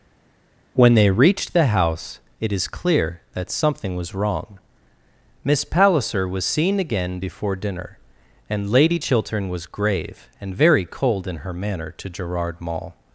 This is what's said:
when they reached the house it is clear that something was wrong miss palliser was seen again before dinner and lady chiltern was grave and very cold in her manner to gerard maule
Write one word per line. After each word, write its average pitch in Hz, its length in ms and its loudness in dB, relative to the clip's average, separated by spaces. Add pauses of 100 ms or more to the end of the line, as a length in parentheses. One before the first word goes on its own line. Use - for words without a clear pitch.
(760)
when 120 160 8
they 107 160 6
reached 123 460 4
the 156 140 4
house 87 520 0 (180)
it 110 140 -2
is 95 160 -2
clear 87 540 -2 (120)
that 92 160 -6
something 101 460 -2
was 87 180 -6
wrong 98 440 -4 (880)
miss 143 180 2
palliser 160 640 2
was 92 180 -4
seen 196 360 -2
again 92 400 -4
before 95 360 -4
dinner 92 440 -8 (500)
and 101 220 -2
lady 156 280 4
chiltern 107 520 -2
was 90 180 -6
grave 101 640 -4 (100)
and 98 160 -8
very 127 300 4
cold 101 420 -2
in 85 120 -6
her 87 140 -8
manner 87 440 -4
to - 120 -10
gerard 85 520 -4
maule 85 340 -6 (200)